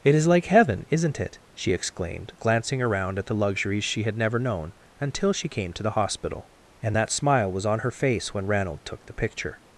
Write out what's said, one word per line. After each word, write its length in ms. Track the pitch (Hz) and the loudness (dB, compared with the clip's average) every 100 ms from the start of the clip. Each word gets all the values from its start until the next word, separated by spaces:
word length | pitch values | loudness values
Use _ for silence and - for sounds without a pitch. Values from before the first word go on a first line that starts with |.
It 120 | 143 | 6
is 100 | 156 | 4
like 200 | 160 175 | 6 4
heaven, 400 | - 208 180 90 - | 6 6 6 0 0
isn't 300 | 156 165 - | 0 0 -2
it?" 200 | 92 - - | -6 -8 -20
she 200 | - - | -4 0
exclaimed, 600 | 87 - - 85 85 92 - | 0 -2 -6 -6 -6 -12 -4
glancing 420 | 113 113 - 131 | 2 2 0 -2
around 380 | 123 98 95 98 | 0 0 0 -4
at 80 | - | -2
the 80 | |
luxuries 480 | 107 101 95 101 104 | 0 2 0 -2 -2
she 200 | - - | -2 -2
had 140 | 110 107 | -2 0
never 220 | 110 117 | 0 0
known 340 | 127 95 78 - - - | -2 -2 -6 -12 -20 -6
until 320 | 143 - 196 | -6 0 0
she 160 | 190 165 | 0 -4
came 260 | - 90 | -4 -6
to 100 | - | -4
the 80 | 104 | -2
hospital, 580 | - 101 - 78 - - - - - | 0 -2 -2 -6 -8 -12 -20 -20 -6
and 160 | 110 | -2
that 160 | 110 107 | 0 0
smile 400 | - 143 135 98 | 0 2 2 2
was 140 | 95 | 0
on 160 | 104 110 | 0 0
her 100 | 123 | -2
face 420 | - 139 104 - | -2 0 0 -2
when 140 | 104 95 | -6 0
Ranald 380 | 101 95 73 | 0 0 -6
took 220 | - - - | -10 -14 -14
the 60 | |
picture. 480 | - 113 - - - - | -4 -4 -4 -8 -10 -20